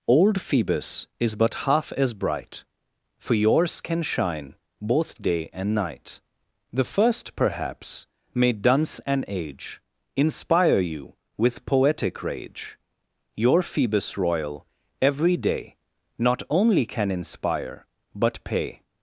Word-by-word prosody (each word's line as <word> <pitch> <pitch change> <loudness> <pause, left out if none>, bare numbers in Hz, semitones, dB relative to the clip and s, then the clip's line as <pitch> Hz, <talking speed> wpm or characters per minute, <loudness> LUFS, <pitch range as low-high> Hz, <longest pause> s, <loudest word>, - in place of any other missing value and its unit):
Old 190 - +5
Phoebus 125 - 0
is 115 -2 +1
but 115 +2 +2
half 150 +3 +2
as 135 -3 +1
bright, 105 - -5 0.6
For - - -1
yours 110 +11 +4
can 170 0 -2
shine 80 - -2 0.3
both 120 +10 -1
day 85 -2 -1
and 100 +3 -2
night. 85 - -5 0.5
The 130 +2 +2
first, 225 - +1
perhaps, - - -2 0.3
may 125 0 +4
dunce 125 +8 +3
an 140 -1 0
age 80 -8 -7 0.3
Inspire 160 - +4
you 80 -7 -5 0.2
with 120 +2 +1
poetic 140 +2 +2
rage; - - -8 0.6
Your 125 +11 +4
Phoebus 105 - -1
Royal, 80 -6 -2 0.3
every 145 +6 +3
day, - - -3 0.4
Not 125 +1 +1
only 185 - +4
can 105 -4 -2
inspire, 90 -2 -4 0.3
but - - 0
pay. - - -4
120 Hz, 120 wpm, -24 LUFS, 95-155 Hz, 0.6 s, Old